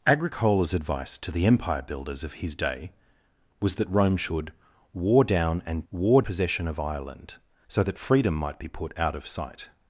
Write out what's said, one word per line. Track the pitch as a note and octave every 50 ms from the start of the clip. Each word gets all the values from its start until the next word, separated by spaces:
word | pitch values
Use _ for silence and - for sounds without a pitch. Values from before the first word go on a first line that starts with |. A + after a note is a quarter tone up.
| _
Agricola's | - C#3+ D3+ E3 E3 - - A#2 A2 G#2 F#2+ F2+ D#2 F2+
advice | E2 D2+ D#2 D2 C2+ C2+ - - -
to | - -
the | - E2+ F2
empire | A2 A#2+ A2+ - F2 D#2 C2+ C2+
builders | - D2 C2+ C#2 D2 C#2 C2+ -
of | D2+ - -
his | - E2 D2
day | - E2 C#2+ B1+ B1+ D#2 F2 _ _ _ _ _ _ _ _ _ _ _ _ _ _
was | G#2 G2 -
that | - G#2+
Rome | F2+ F#2 G#2 G2+ F#2+ F#2+
should | F2+ - - F2 D#2 D#2 D#2 - _ _ _ _ _ _ _ -
"war | - E2+ G2 A#2 C3+ C3
down | - G2+ F2 E2 E2 E2 F2 -
and | - D#2+ D#2+ D2+ _ -
war | F2 F2+ G#2+ B2 C3+ B2
possession | - F#2 E2+ F#2 E2 - - F2
of | E2 D2+ D#2
Ireland, | D2 D2+ D#2 C#2+ C#2 C#2 C2+ - - - - - _ _ _ _ _ _
so | - G#2+ F#2+
that | G2+ F#2
freedom | - - - C3+ C#3 A#2+ G2+ D#2+
might | D2+ D2 D2 C#2+ _
be | -
put | E2 - - E2+ D#2+ - D#2+
out | E2 D#2 C#2+
of | D2 -
sight." | - - - D2+ B1+ - - - - _ _ _